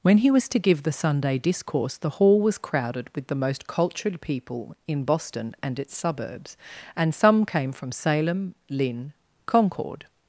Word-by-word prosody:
When 195 +3 +8
he 270 +5 +5
was 260 -2 +4
to 250 - +2
give 185 -8 +3
the 160 +2 -1
Sunday 145 -3 0
discourse 145 -3 -2
the 160 - -3
hall 200 +5 +6
was 215 -1 +2
crowded 125 -4 -4
with 140 -3 -8
the 145 - -3
most 135 0 -3
cultured 175 +2 -2
people 125 -7 -7
in 145 -4 -2
Boston 125 -6 -2
and 135 -2 -5
its 140 - -8
suburbs, 165 -4 -6 0.4
and 160 -1 +1
some 215 +3 +6
came 155 -9 -2
from 135 -1 -10
Salem, 170 +7 -1 0.2
Lynn, 135 0 -3 0.3
Concord. 225 -6 +1
155 Hz, 170 wpm, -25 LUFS, 135-185 Hz, 0.4 s, When